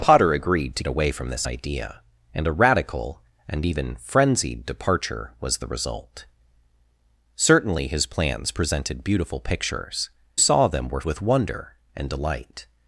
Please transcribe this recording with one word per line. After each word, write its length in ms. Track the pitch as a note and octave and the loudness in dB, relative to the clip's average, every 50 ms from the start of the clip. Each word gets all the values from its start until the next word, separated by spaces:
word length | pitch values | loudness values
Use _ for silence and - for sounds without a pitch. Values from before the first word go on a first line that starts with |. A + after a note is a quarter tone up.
Potter 320 | - - D#3 C#3+ G#2 E2 D2+ | 8 8 8 8 8 4 2
agreed 420 | D2 - F2 F2+ E2 C#2 B1+ - | 0 2 0 0 0 0 -4 -6
to 80 | - - | -6 -4
away 260 | C#2+ B1+ D2+ D2+ D2 | -2 0 0 0 0
from 160 | - - B1+ B1 | 0 -4 -8 -6
this 180 | B1 A#1+ - | -6 -6 -6
idea, 580 | - B1 A#1+ - C#2+ C#2+ C2 A1+ G#1 - - _ _ _ _ _ _ - | -6 -6 -6 -6 -6 -6 -6 -6 -8 -12 -18 _ _ _ _ _ _ -6
and 100 | D#2+ D#2 | -2 0
a 60 | E2 | 0
radical 720 | D#2 D#2 A#2 B2+ B2+ E2+ D2+ - - C2 A1+ B1+ D2 - _ _ _ _ _ - | 2 4 4 6 6 4 0 -2 -6 -6 -6 -8 -10 -14 _ _ _ _ _ -6
and 160 | - D2+ D#2 | -4 -2 -2
even 320 | F2 F2 D#2 C2+ B1 A#1+ | 0 -2 -2 -4 -4 -8
frenzied 640 | - - - - C3 C#3 C#3 B2+ A2 - C2 A#1 A1+ A1+ | -10 -12 2 4 4 6 6 4 2 0 -4 -6 -8 -8
departure 720 | - - - - - F#2 E2+ - - A#1 A1 G#1 - - _ | -8 -8 -4 0 0 2 2 0 -6 -8 -8 -10 -14 -14 _
was 160 | - C2 - | -4 -4 -4
the 100 | - B1+ | -4 -4
result. 600 | - - B1+ - - - - - _ _ - - - _ _ _ _ _ _ _ _ _ _ _ _ _ _ _ _ _ _ _ _ _ | -8 -6 -6 -4 -6 -6 -8 -10 _ _ -20 -20 -20 _ _ _ _ _ _ _ _ _ _ _ _ _ _ _ _ _ _ _ _ _
Certainly 520 | - - - D#3+ D#3+ - G#2+ E2+ D2 C2+ | -2 4 6 6 6 6 0 -2 -2 -2
his 180 | C2 - D2+ D2 | -2 -2 -4 -4
plans 460 | - - - E2 C#2 A#1+ A1 - - | -2 -2 0 0 0 0 -2 -6 -6
presented 520 | - - E2+ D2+ - C#2+ C#2+ - - B1 - | -4 -2 -2 0 0 -2 -2 -4 -8 -6 -2
beautiful 360 | - G#2 F#2 E2 - - C2 | 0 0 0 0 -4 -6 -6
pictures, 720 | _ - - - - - - - - - - - - - _ _ _ _ _ | _ -4 -2 -2 -2 -6 -6 -8 -10 -10 -8 -8 -8 -10 _ _ _ _ _
saw 300 | - - - D3+ C#3+ C3+ | 0 4 4 6 6 4
them 220 | G2 D#2 C2+ B1+ B1 | 4 2 -2 -4 -2
were 120 | C2 C#2 - | -4 -4 -2
with 160 | E2 D2+ - | -2 -4 -2
wonder 540 | F#2+ A2 C3 C3+ G#2+ - - - - - _ _ _ _ _ | 2 2 2 2 2 0 -4 -8 -10 -14 _ _ _ _ _
and 120 | - C#2 C2+ | -8 -6 -4
delight. 580 | C#2+ C2+ C#2+ D#2 D2 A#1 - _ _ - - _ _ _ _ | -4 -4 -2 -2 -4 -4 -8 _ _ -20 -20 _ _ _ _